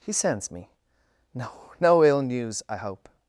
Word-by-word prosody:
"He 210 - -9
sends 105 - -1
me 90 +1 -18 0.6
no - - -11 0.3
no 170 -2 +6
ill 140 -1 +4
news, 120 -5 -6
I - - -7
hope?" 100 -4 -13
125 Hz, 165 wpm, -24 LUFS, 105-160 Hz, 0.6 s, no